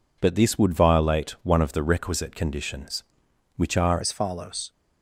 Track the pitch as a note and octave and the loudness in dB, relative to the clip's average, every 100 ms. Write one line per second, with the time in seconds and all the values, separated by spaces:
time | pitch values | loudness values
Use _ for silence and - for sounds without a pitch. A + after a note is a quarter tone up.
0 | _ _ F#2 F2+ A2+ - G2 E2 E2+ E2 | _ _ -2 2 0 4 0 4 6 6
1 | D#2 D#2 D2 - F2+ E2 D2+ D#2+ D2+ E2+ | 4 -2 -4 -10 0 2 2 -2 0 0
2 | - E2 D2+ - D#2 C#2+ - C#2 C2+ - | -2 -8 -8 -6 -6 -4 -10 -12 -12 -14
3 | _ _ _ _ _ - F2+ G2+ F2 E2+ | _ _ _ _ _ -6 -2 0 0 0
4 | - - G2+ F2+ - - - _ _ _ | -4 -6 -6 -6 -12 -12 -14 _ _ _